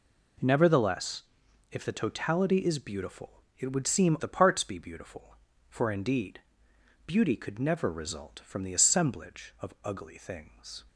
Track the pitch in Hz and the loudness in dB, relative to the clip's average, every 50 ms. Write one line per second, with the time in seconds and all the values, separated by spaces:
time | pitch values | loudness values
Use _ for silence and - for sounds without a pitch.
0 | _ _ _ _ _ _ _ - - 127 135 143 170 170 160 135 110 95 90 - | _ _ _ _ _ _ _ -2 2 2 6 6 6 6 6 6 4 2 0 -2
1 | - - - - _ _ _ _ _ _ _ _ _ _ - - - - 101 - | -6 -10 -10 -10 _ _ _ _ _ _ _ _ _ _ -12 -6 -6 -6 -4 -2
2 | - 107 - - - - 160 180 196 175 190 190 190 175 160 139 - 113 101 98 | -4 -4 -4 -4 -2 0 0 0 2 2 2 2 2 0 -2 -2 -6 -6 -6 -6
3 | 92 90 - - 92 - _ _ _ _ _ _ 131 135 131 135 131 - - - | -6 -8 -10 -14 -18 -18 _ _ _ _ _ _ -6 -4 -4 -2 -2 0 2 4
4 | 190 170 156 - - 110 - - 185 190 - - - - 98 85 - 85 82 80 | 4 4 4 2 -2 -8 4 4 4 4 6 2 -6 -6 -8 -10 -10 -14 -14 -14
5 | - - - - - - - _ _ _ _ _ _ _ - - 127 110 104 98 | -16 -16 -16 -18 -18 -18 -20 _ _ _ _ _ _ _ -4 -2 -2 -2 0 -2
6 | 95 113 135 127 98 92 - - _ _ _ _ _ _ _ _ _ _ _ _ | -2 0 0 0 -2 -6 -12 -18 _ _ _ _ _ _ _ _ _ _ _ _
7 | _ - 160 220 233 160 110 - - - 101 110 131 151 170 160 - 101 80 82 | _ -2 2 2 2 2 0 -2 -4 -10 -6 -2 -2 -2 0 0 -2 -2 -2 -4
8 | 78 78 82 73 73 78 - - - - - 104 95 95 90 87 - - - 185 | -8 -8 -8 -10 -12 -14 -18 -20 -20 -10 -8 -6 -6 -4 2 4 4 6 6 4
9 | 170 139 - 80 - - - - - - _ _ - 95 - _ - 104 101 90 | 2 2 0 -4 -12 -14 -16 -16 -18 -18 _ _ -12 -12 -12 _ -8 -8 -8 -6
10 | 82 80 82 - - - 92 80 76 - - - - - - - - _ _ | -10 -16 -18 -16 -12 -10 -10 -12 -12 -18 -20 -20 -18 -16 -16 -16 -16 _ _